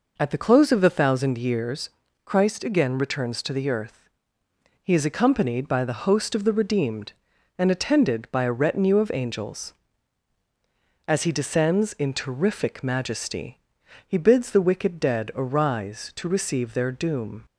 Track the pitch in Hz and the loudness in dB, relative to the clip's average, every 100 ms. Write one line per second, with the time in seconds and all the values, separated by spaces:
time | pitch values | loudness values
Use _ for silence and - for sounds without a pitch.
0 | _ - 147 151 - 247 294 226 180 - | _ -6 -4 -2 6 6 6 4 4 4
1 | 139 131 139 117 123 117 120 135 - _ | 2 2 0 -2 -2 -2 -4 -8 -12 _
2 | _ _ - 196 208 - 247 180 131 131 | _ _ -2 2 2 0 -2 0 0 0
3 | 139 143 120 117 - 135 139 117 104 _ | -2 -2 -4 -4 -6 -4 -2 -4 -6 _
4 | _ _ _ _ _ _ _ _ - 170 | _ _ _ _ _ _ _ _ 0 2
5 | 147 - 247 262 127 120 143 127 123 117 | 2 2 2 4 0 -2 0 -2 0 -2
6 | - 208 - 226 202 214 208 208 131 110 | 0 0 0 0 0 0 0 0 0 -4
7 | 104 _ _ _ _ - 185 185 - 302 | -12 _ _ _ _ -2 0 0 2 4
8 | 185 113 117 131 123 120 151 - 190 202 | 4 0 -2 -2 0 0 0 2 2 2
9 | 214 - 123 113 104 - - _ _ _ | 0 -4 -4 -6 -8 -10 -16 _ _ _
10 | _ _ _ _ _ _ _ _ _ _ | _ _ _ _ _ _ _ _ _ _
11 | - 151 170 143 139 165 156 190 214 - | -2 0 0 -2 -2 0 2 2 0 -2
12 | 139 131 - 127 202 - 123 - 127 127 | -4 -4 -8 -2 -2 0 -4 -4 -4 -2
13 | 123 113 - 92 - - _ _ _ - | -4 -6 -6 -8 -10 -16 _ _ _ -20
14 | _ 185 156 254 240 196 175 185 196 170 | _ 2 4 4 4 2 2 0 -2 0
15 | 143 117 107 - 127 147 151 117 101 107 | 0 0 -4 -6 -2 0 0 -2 -6 -10
16 | - - 170 190 - 135 117 123 127 127 | -14 -8 -4 -2 -2 -4 -2 -2 -4 -4
17 | 170 139 107 101 113 | -4 -4 -6 -12 -18